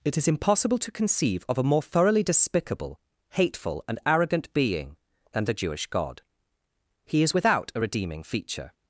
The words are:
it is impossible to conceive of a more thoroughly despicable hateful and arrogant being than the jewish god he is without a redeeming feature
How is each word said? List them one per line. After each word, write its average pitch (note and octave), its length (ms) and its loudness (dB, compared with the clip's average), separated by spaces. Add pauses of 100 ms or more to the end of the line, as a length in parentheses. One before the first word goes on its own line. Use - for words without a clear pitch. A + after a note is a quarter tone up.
it D3 140 -2
is D3+ 100 0
impossible G3+ 520 2
to - 120 -8
conceive C3 560 -2
of B2+ 100 0
a B2+ 60 0
more D3 180 4
thoroughly G#3 400 2
despicable D3+ 760 -2 (320)
hateful - 580 -2
and A2+ 180 -4
arrogant D#3+ 480 0
being E2+ 420 0 (360)
than A2 120 -2
the A2+ 100 0
jewish D#2+ 320 -4
god D2 360 -4 (800)
he D#3 180 2
is D#3+ 140 2
without F3+ 400 2
a A#2 60 -4
redeeming F#2+ 460 -4
feature - 500 -8 (160)